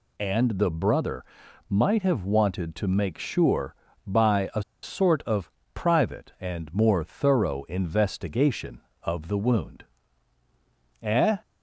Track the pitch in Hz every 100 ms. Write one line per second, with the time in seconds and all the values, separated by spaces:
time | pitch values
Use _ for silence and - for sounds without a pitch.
0 | _ - 101 104 123 98 98 80 95 143
1 | 123 65 - - - - _ 98 143 220
2 | 185 139 92 107 104 92 82 - 95 98
3 | 101 - - - 160 78 67 _ _ _
4 | - 107 110 101 95 107 - _ - -
5 | 190 156 - 107 - _ _ - 175 165
6 | 113 58 - _ 92 87 78 87 113 92
7 | 78 - 143 131 87 69 - 92 87 98
8 | 104 - 85 113 147 - 65 60 _ _
9 | - 87 80 101 110 117 62 - - _
10 | _ _ _ _ _ _ _ _ _ _
11 | 110 113 180 202 _ _